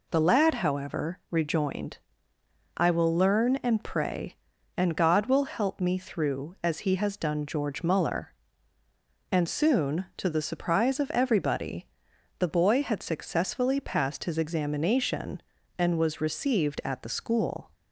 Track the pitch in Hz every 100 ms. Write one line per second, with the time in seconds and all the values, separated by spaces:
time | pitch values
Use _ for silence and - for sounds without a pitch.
0 | _ 160 160 247 320 247 170 139 143 -
1 | 151 180 _ 165 151 160 147 - - -
2 | _ _ _ _ _ _ _ - 175 170
3 | 165 165 190 208 240 269 247 220 - 165
4 | - - - - _ _ _ - 180 160
5 | 165 185 226 269 269 - 202 - 180 185
6 | - - 151 135 151 185 175 156 196 175
7 | 208 202 151 151 147 151 147 139 165 196
8 | 139 - - _ _ _ _ _ _ _
9 | _ _ _ 185 170 - 302 233 139 156
10 | 190 - 180 156 - 156 - 175 247 262
11 | 277 - 254 214 139 127 78 175 - _
12 | _ _ _ _ 170 175 180 254 277 208
13 | - 160 - 160 190 - 254 277 - 170
14 | 139 - - 160 160 165 147 147 165 254
15 | - - - 165 _ _ _ - 175 165
16 | 160 - 156 - 277 226 147 - - 131
17 | - - - 233 165 - - _ _